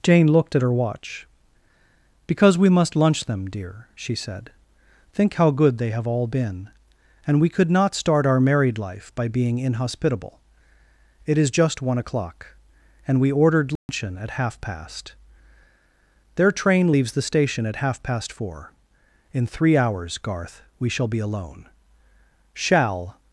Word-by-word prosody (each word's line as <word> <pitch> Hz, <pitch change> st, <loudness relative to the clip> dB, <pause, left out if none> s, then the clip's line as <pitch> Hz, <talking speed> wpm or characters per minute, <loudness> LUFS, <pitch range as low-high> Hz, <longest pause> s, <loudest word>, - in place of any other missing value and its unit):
Jane 170 Hz, -4 st, +6 dB
looked 160 Hz, -1 st, +3 dB
at 140 Hz, -, +3 dB
her 125 Hz, -1 st, +2 dB
watch. 120 Hz, -3 st, -5 dB, 1.0 s
"Because 195 Hz, +2 st, +5 dB
we 195 Hz, +1 st, +6 dB
must 175 Hz, -3 st, +3 dB
lunch 155 Hz, -1 st, +3 dB
them, 100 Hz, -5 st, -6 dB
dear," 100 Hz, +3 st, -12 dB
she 120 Hz, -, -7 dB
said. -, -, -9 dB, 0.6 s
"Think 205 Hz, -1 st, +1 dB
how 165 Hz, -3 st, +5 dB
good 145 Hz, -3 st, +3 dB
they 120 Hz, -2 st, -3 dB
have 115 Hz, +1 st, -5 dB
all 120 Hz, +1 st, -1 dB
been. 110 Hz, -5 st, -5 dB, 0.6 s
And 145 Hz, 0 st, +3 dB
we 165 Hz, +2 st, +4 dB
could 185 Hz, +1 st, +1 dB
not 190 Hz, +2 st, +3 dB
start 150 Hz, -4 st, +1 dB
our 130 Hz, -1 st, +4 dB
married 130 Hz, -3 st, +3 dB
life 100 Hz, -1 st, -11 dB
by 120 Hz, -2 st, -3 dB
being 120 Hz, 0 st, -1 dB
inhospitable. 125 Hz, -3 st, -4 dB, 0.9 s
It 150 Hz, 0 st, +1 dB
is 150 Hz, -4 st, +3 dB
just 160 Hz, -1 st, +1 dB
one 130 Hz, -1 st, -1 dB
o'clock; 110 Hz, -8 st, -8 dB, 0.6 s
and 135 Hz, -1 st, +2 dB
we 135 Hz, +1 st, +3 dB
ordered 155 Hz, 0 st, +3 dB
luncheon 120 Hz, -10 st, -7 dB
at 110 Hz, +3 st, -10 dB
half 125 Hz, -5 st, -5 dB
past. -, -, -12 dB, 1.2 s
Their 185 Hz, +4 st, +4 dB
train 185 Hz, -4 st, +3 dB
leaves 135 Hz, -6 st, +2 dB
the 140 Hz, -, -2 dB
station 140 Hz, -6 st, 0 dB
at 110 Hz, -1 st, -6 dB
half 135 Hz, -2 st, -3 dB
past 120 Hz, -5 st, -5 dB
four. -, -, -12 dB, 0.6 s
In 125 Hz, -3 st, -1 dB
three 160 Hz, +6 st, +2 dB
hours, 100 Hz, -, -1 dB
Garth, 85 Hz, -6 st, -10 dB, 0.2 s
we 125 Hz, -, -2 dB
shall 120 Hz, +1 st, -2 dB
be 115 Hz, 0 st, -3 dB
alone." 105 Hz, -8 st, -8 dB, 0.9 s
"Shall 90 Hz, 0 st, 0 dB
130 Hz, 155 wpm, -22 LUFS, 110-155 Hz, 1.2 s, Jane